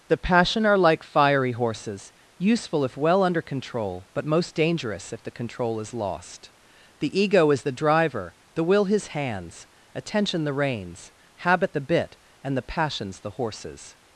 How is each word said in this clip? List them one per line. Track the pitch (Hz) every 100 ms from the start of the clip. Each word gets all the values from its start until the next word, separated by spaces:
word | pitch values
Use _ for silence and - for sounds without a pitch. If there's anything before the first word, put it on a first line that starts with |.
| _
The | 160
passion | - 180 175 226
are | 220 202
like | 170 160
fiery | - 156 143 143 127
horses, | 117 120 110 117 101 - _ _ _
useful | 185 233 - 156
if | 131 -
well | 156 190
under | 180 170
control, | - 139 - 123 101 90 95
but | 143
most | 143 160 170
dangerous | - 160 170 120 95 -
if | 113
the | -
control | - 117 - 120 113
is | 104
lost. | 120 101 78 - - - _ _ - - _
The | 151 190
ego | 202 190 156
is | 139
the | 147
driver, | 127 151 160 165 117 87 _ _
the | -
will | 165 202
his | 196 208 -
hands, | 151 139 101 85 - - _ _
attention | - - 214 202 175
the | 147
reins, | 139 143 117 90 85 - _ _ -
habit | 175 180 185
the | 151
bit, | 139 165 95 - _ _
and | 135 131
the |
passions | - - 156 - 101 92
the | 104
horses. | - 113 - 80 69 - - _